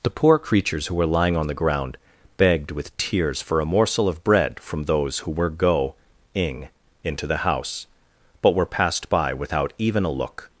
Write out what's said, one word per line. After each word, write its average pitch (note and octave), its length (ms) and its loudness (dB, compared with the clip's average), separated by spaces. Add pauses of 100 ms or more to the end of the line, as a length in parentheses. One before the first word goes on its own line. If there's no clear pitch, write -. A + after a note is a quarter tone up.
The A#2+ 60 0
poor D#3 300 4
creatures F#2 480 0
who F2 80 -4
were E2+ 100 2
lying E2+ 320 2
on D#2 80 0
the D2 80 -4
ground C#2+ 440 -2 (400)
begged E2+ 340 4
with D2 260 -8
tears D#2+ 440 -2
for D#2+ 180 0
a D2+ 60 0
morsel G2+ 440 2
of E2 140 -6
bread F2 360 2
from D2+ 260 -6
those D2 340 0
who - 120 -6
were E2 200 0
go D#2+ 440 0 (380)
ing C#2+ 360 -4 (340)
into D#2 240 -6
the D#2 100 -2
house, - 480 -4 (560)
but F#2+ 140 4
were F2+ 100 2
passed - 440 -4
by D2+ 240 0
without C#2+ 440 -4
even A2 260 0
a E2+ 80 0
look. C2 360 -8 (120)